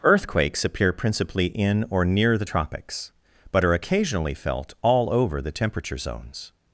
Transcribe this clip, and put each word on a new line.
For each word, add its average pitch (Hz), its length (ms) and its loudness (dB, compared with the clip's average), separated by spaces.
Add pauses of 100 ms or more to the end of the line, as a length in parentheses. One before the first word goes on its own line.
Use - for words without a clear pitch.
Earthquakes 117 600 2
appear - 260 2
principally 95 560 -2
in 101 420 0
or 92 160 2
near 107 320 4
the 101 80 -2
tropics, - 680 -6 (400)
but 90 140 4
are 85 80 6
occasionally 87 600 0
felt 67 480 -6
all 120 300 2
over 95 300 0
the 73 100 -6
temperature 110 460 -4
zones. 60 540 -12 (220)